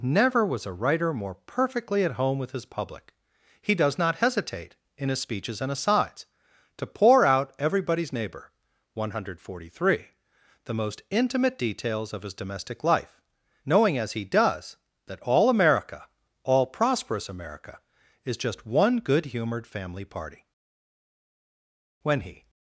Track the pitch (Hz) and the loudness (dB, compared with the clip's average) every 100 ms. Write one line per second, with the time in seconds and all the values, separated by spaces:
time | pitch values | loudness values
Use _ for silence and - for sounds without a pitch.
0 | 127 165 254 254 208 120 101 90 123 160 | 2 2 2 2 0 -2 -6 -2 0 0
1 | 165 135 98 92 - - 262 254 - 202 | 0 -2 -6 -8 -10 -2 -2 -2 -2 0
2 | 180 120 135 139 127 127 - - 98 78 | 0 0 0 0 -4 -8 -8 -8 -6 -10
3 | _ _ _ _ _ _ - 185 143 143 | _ _ _ _ _ _ -2 2 2 2
4 | 165 165 247 240 - 90 82 _ _ _ | -2 2 0 0 -6 -10 -12 _ _ _
5 | 139 127 - 104 107 107 135 139 - 208 | -4 -4 -4 -6 -6 -6 -6 -2 2 2
6 | 104 - - _ _ _ _ - - - | 0 -6 -20 _ _ _ _ -10 -10 4
7 | 220 262 156 135 139 - 147 196 175 165 | 6 8 6 4 2 -2 0 0 0 -2
8 | 160 123 104 76 - _ _ _ _ - | -2 -4 -4 -8 -18 _ _ _ _ -6
9 | 107 104 98 87 - 90 85 - 180 170 | -4 -4 -8 -12 -12 -12 -14 -2 0 0
10 | - _ _ _ _ _ - 110 107 - | -4 _ _ _ _ _ -6 -4 -4 -6
11 | _ 208 247 254 254 254 120 101 117 107 | _ 0 0 0 -2 0 -4 -2 -4 -4
12 | 110 101 101 - 95 98 - 120 160 147 | -4 -8 -10 -8 -8 -8 -10 -4 0 0
13 | - _ _ _ _ _ 135 175 220 135 | -2 _ _ _ _ _ 2 4 4 2
14 | 110 110 98 190 226 85 - - _ _ | -2 -4 0 2 2 -2 -12 -20 _ _
15 | - 95 - 131 233 226 170 120 - 73 | -14 -10 2 4 4 6 4 4 -2 -16
16 | - _ _ _ - 131 127 - 240 247 | -18 _ _ _ 2 2 2 0 0 0
17 | - 107 - 92 82 73 - - _ _ | -4 -6 -6 -10 -12 -12 -16 -20 _ _
18 | _ _ - 117 120 98 110 127 208 240 | _ _ -8 -4 -4 -6 -2 2 2 2
19 | - 147 156 120 113 117 110 104 92 92 | 2 0 0 -6 -4 -6 -6 -10 -8 -10
20 | 98 - 80 71 _ _ _ _ _ _ | -10 -10 -10 -14 _ _ _ _ _ _
21 | _ _ _ _ _ _ _ _ _ _ | _ _ _ _ _ _ _ _ _ _
22 | 151 143 92 - _ _ | -2 -2 -2 -16 _ _